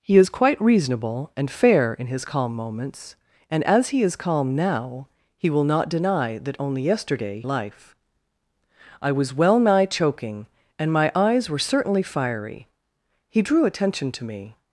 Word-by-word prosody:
He 200 -2 +4
is 190 -1 +9
quite 265 +3 +2
reasonable 135 - +1
and 140 +1 -2
fair 145 - +4
in 125 +2 -9
his 130 +1 -6
calm 125 -5 -3
moments, 115 +4 -9 0.3
and 155 -1 -1
as 230 +6 +4
he 270 -2 0
is 190 -4 +1
calm 145 -7 -2
now 135 - -3 0.3
he 175 - 0
will 150 -1 +1
not 150 +2 0
deny 165 -9 -1
that 140 +5 -8
only 135 -1 -4
yesterday 135 - -3
life." 125 -6 -7 1.1
I 140 +1 0
was 135 -1 -2
well 185 - +5
nigh 195 -4 +5
choking, 125 - -3 0.3
and 155 +1 -1
my 155 0 +2
eyes 215 +2 +2
were 145 - -3
certainly 200 - +1
fiery. 120 - -6 0.6
He 220 - +2
drew 310 +8 +3
attention 195 - -2
to 125 - -10
me. 110 -1 -12
145 Hz, 165 wpm, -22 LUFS, 125-195 Hz, 1.1 s, is